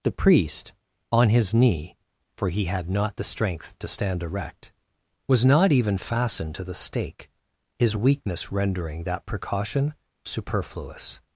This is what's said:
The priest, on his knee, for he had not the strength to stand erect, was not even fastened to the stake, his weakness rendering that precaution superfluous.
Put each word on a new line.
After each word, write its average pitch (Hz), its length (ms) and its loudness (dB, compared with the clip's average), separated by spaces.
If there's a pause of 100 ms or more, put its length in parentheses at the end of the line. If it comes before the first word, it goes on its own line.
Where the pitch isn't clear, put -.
The - 80 0
priest, - 600 2 (380)
on 120 160 4
his 110 240 2
knee, 110 440 2 (420)
for 98 100 0
he 92 160 -2
had 87 240 -4
not 101 300 0
the 120 80 -4
strength - 540 -4
to - 100 -6
stand 92 340 -2
erect, 92 480 -8 (560)
was 123 180 4
not 156 280 6
even 107 240 2
fastened 90 580 -4
to 95 80 -8
the 87 120 -8
stake, - 560 -6 (480)
his 107 180 2
weakness 107 540 0
rendering 90 540 -2
that 90 200 -4
precaution 110 680 -2 (280)
superfluous. - 1000 -6 (140)